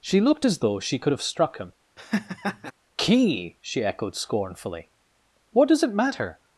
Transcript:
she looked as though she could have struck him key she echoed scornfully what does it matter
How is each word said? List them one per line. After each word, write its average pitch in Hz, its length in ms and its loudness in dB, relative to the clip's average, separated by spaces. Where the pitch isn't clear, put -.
she - 160 2
looked 277 280 2
as 208 140 2
though 104 200 0
she - 180 -4
could 143 160 0
have 139 120 -2
struck - 340 -2
him 92 160 -12
key 165 640 2
she - 240 -4
echoed 98 320 -4
scornfully 92 760 -6
what 277 180 4
does 311 120 4
it 247 120 0
matter 208 480 -2